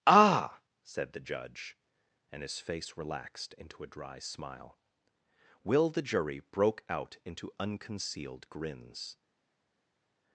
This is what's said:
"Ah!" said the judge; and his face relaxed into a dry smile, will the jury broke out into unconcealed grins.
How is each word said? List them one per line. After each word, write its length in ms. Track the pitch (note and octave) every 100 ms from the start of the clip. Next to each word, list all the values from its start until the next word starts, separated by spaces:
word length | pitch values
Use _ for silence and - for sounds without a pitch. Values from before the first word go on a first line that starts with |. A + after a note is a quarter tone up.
| -
"Ah!" 540 | F#3+ G#3 D3 C#2+ - _ _
said 300 | - - C#2
the 60 | -
judge; 580 | C2+ C2+ B1 B1+ - - _ _ _ _ _
and 100 | D2
his 180 | C#2 -
face 380 | - E2 - -
relaxed 560 | D2+ C#2+ B1+ - -
into 300 | - D#2+ -
a 100 | C#2+
dry 240 | D2+ C#2 C2
smile, 640 | - - C#2+ C2 B1+ _ _ _ _ _ _ _ _ _
will 280 | F#2 C#3 E3
the 100 | D#3+
jury 380 | C3 G2+ D2+ C#2
broke 440 | _ G2 G#2+ A2 -
out 280 | D#2+ B1+ -
into 300 | F2+ E2+ - -
unconcealed 920 | G2+ G#2 - G#2 - - C2+ C2 -
grins. 680 | D#2 D#2 C2 A#1+ A#1 - - _ _ _ _ _ _ _ _ _ _ _